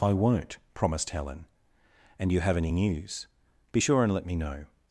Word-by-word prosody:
"I 100 0 +4
won't," 110 +4 +2 0.2
promised 80 0 0
Helen, 75 +2 -7 0.7
"and 95 -1 0
you 90 - +4
have 90 0 +2
any 80 -1 0
news 90 -2 -1 0.4
be - - +3
sure 130 +2 +5
and 105 -4 +3
let 95 - -2
me 90 0 -5
know." 75 -3 -5
90 Hz, 185 wpm, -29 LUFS, 80-100 Hz, 0.7 s, sure